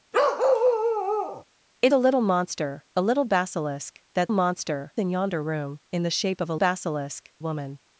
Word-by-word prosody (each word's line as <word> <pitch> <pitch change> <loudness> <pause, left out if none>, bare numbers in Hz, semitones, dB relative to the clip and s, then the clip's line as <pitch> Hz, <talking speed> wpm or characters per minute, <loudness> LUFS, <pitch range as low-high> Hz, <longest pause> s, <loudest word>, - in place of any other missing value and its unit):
It 255 +3 +7
a 275 - +7
little 260 0 +4
monster, 180 -8 -1
a - - +5
little 245 +9 +2
basilisk, 175 - -2
that 180 +4 +1
monster 180 -7 -1
in 200 -4 0
yonder 185 -3 -1
room, 150 -2 -5
in 175 -1 -2
the 170 - 0
shape 190 +2 0
of 170 - -4
a 160 - -1
basilisk 155 -6 -2
woman. 145 -3 -7
180 Hz, 145 wpm, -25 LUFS, 150-190 Hz, -, It